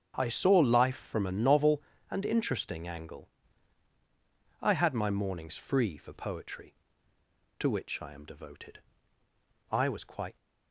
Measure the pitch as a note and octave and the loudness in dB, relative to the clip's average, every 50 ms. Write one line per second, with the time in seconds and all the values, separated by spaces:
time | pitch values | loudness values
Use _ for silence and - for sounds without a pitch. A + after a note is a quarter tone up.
0 | _ _ - - C3 A#2 - - - F#3 G3+ F3+ D3 A#2 A#2+ A#2+ B2+ C3 B2+ - | _ _ -2 -2 -2 0 0 2 4 6 8 8 8 6 6 6 6 4 2 -6
1 | - - - G#2+ G2 F#2 F#2 G2+ A2+ C3+ C#3+ D3 C#3+ D3+ D3+ C#3+ - _ _ _ | -10 -4 -2 -2 0 0 0 2 4 6 6 6 6 4 2 2 -4 _ _ _
2 | _ _ G3+ F#3+ F#3+ G#3+ - A#3 A3 - C3+ - - - F#2+ E2 E2 F2 E2+ E2 | _ _ -6 -4 -2 0 0 0 0 0 -2 -2 -2 -6 -6 -6 -6 -6 -6 -8
3 | E2 D#2 D2 C#2 D#2+ _ _ _ _ _ _ _ _ _ _ _ _ _ _ _ | -8 -10 -12 -14 -14 _ _ _ _ _ _ _ _ _ _ _ _ _ _ _
4 | _ _ _ _ _ _ _ _ _ _ _ _ - G#3+ F#3 C#3+ E3+ D#3+ C3 A2+ | _ _ _ _ _ _ _ _ _ _ _ _ 0 0 2 2 0 0 2 0
5 | G#2+ G#2 G2+ G2+ G2+ G2 F#2 E2+ D#2+ D#2+ - - - - C#3 C3+ A#2+ G2 D#2 D2 | 0 0 0 0 -2 -2 -4 -6 -8 -10 -12 -12 -6 -2 0 0 0 0 -2 -8
6 | - - E2+ - - G#2+ F#2 E2 - - - - - - _ _ _ _ _ _ | -14 -16 -14 -8 -8 -6 -6 -6 -8 -12 -14 -14 -14 -20 _ _ _ _ _ _
7 | _ _ _ _ _ _ _ _ _ _ _ _ - C#3+ A2 F#2+ - - - - | _ _ _ _ _ _ _ _ _ _ _ _ -2 0 0 -2 -4 -6 -10 -8
8 | - D2 D2 C#2+ D2+ - D2+ D2 D#2 D2 C#2+ - - - - - _ _ _ _ | -8 -12 -12 -14 -14 -16 -14 -14 -14 -16 -14 -16 -18 -18 -18 -20 _ _ _ _
9 | _ _ _ _ _ _ _ _ _ _ _ _ _ _ A2 A#2 C3+ C#3+ A2+ E2+ | _ _ _ _ _ _ _ _ _ _ _ _ _ _ -2 0 0 0 -2 -6
10 | - - - - F#2 F#2 - _ _ _ _ _ _ _ | -10 -12 -8 -8 -8 -8 -10 _ _ _ _ _ _ _